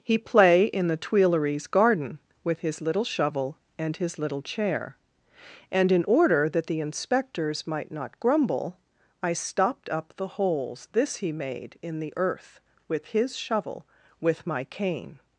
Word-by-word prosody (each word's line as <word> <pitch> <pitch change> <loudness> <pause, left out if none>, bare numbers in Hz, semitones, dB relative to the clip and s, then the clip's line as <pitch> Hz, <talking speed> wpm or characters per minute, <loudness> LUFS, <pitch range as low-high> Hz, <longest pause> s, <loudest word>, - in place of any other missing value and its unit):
He 225 -1 +3
play 200 -5 +7
in 190 -5 -1
the 160 -1 +1
Tuileries 165 -7 +2
garden 190 - +3 0.2
with 165 -2 -1
his 160 -2 -4
little 160 +7 0
shovel 145 - -2 0.2
and 160 0 -4
his 175 -1 -4
little 150 -2 -4
chair, 205 +7 -3 0.7
and 190 0 +4
in 175 -2 +4
order 220 - +5
that 165 +1 -1
the 160 -1 -3
inspectors 160 - -2
might 155 -1 -5
not 145 -5 -9
grumble, 245 - +1 0.4
I 175 -1 0
stopped 190 +7 -1
up 160 0 -5
the 190 0 -5
holes 155 -11 -3
this 245 +6 +1
he 180 -6 -3
made 135 -5 -8
in 165 -2 -7
the 155 -1 -7
earth 185 0 -3 0.3
with 155 -2 -3
his 240 +4 0
shovel, 215 -3 -4 0.3
with 165 +1 0
my 155 -6 -3
cane. 170 -4 -6
170 Hz, 155 wpm, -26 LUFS, 155-195 Hz, 0.7 s, play